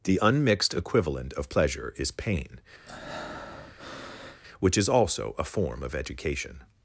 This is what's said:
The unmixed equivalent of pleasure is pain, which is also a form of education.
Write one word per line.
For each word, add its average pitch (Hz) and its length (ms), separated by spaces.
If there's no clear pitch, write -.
The 95 160
unmixed 117 540
equivalent 69 600
of - 180
pleasure 73 480
is - 160
pain, - 480
which 95 180
is 101 100
also 110 480
a - 80
form 67 380
of 69 140
education. 69 720